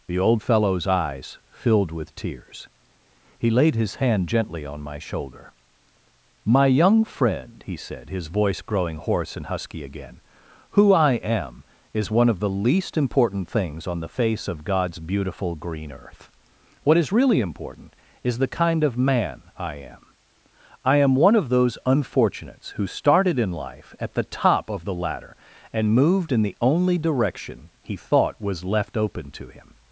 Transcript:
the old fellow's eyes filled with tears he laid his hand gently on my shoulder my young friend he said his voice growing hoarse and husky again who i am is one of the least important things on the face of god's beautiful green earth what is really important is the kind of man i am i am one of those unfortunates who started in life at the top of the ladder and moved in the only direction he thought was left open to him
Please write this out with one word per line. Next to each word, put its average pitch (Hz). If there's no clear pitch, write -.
the 90
old 107
fellow's 101
eyes 78
filled 104
with 80
tears -
he 117
laid 131
his 113
hand 107
gently 85
on 73
my 73
shoulder 71
my 131
young 180
friend 69
he 92
said -
his 90
voice 98
growing 90
hoarse 87
and 73
husky 82
again 69
who 202
i 156
am 90
is 107
one 120
of 95
the 101
least 113
important 107
things 80
on 87
the 82
face 113
of 78
god's 92
beautiful 90
green 78
earth -
what 160
is 165
really 233
important 78
is 120
the 131
kind 165
of 123
man 120
i 82
am 65
i 139
am 139
one 185
of 151
those 123
unfortunates 127
who 101
started 160
in 104
life 73
at -
the 113
top -
of 92
the 95
ladder 73
and 110
moved 165
in 113
the 104
only 175
direction 113
he 101
thought 101
was 98
left 101
open 95
to -
him -